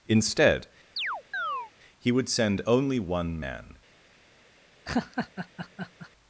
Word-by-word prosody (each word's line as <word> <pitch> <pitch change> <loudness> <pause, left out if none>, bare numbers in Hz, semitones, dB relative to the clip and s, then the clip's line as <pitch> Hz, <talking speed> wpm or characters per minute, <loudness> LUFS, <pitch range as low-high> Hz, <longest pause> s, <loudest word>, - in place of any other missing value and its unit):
Instead, 110 0 +5 1.3
he 120 - +1
would 125 0 +2
send 110 -6 +3
only 130 +3 +3
one 85 -5 -3
man. 80 - -9
110 Hz, 65 wpm, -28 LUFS, 95-125 Hz, 1.3 s, Instead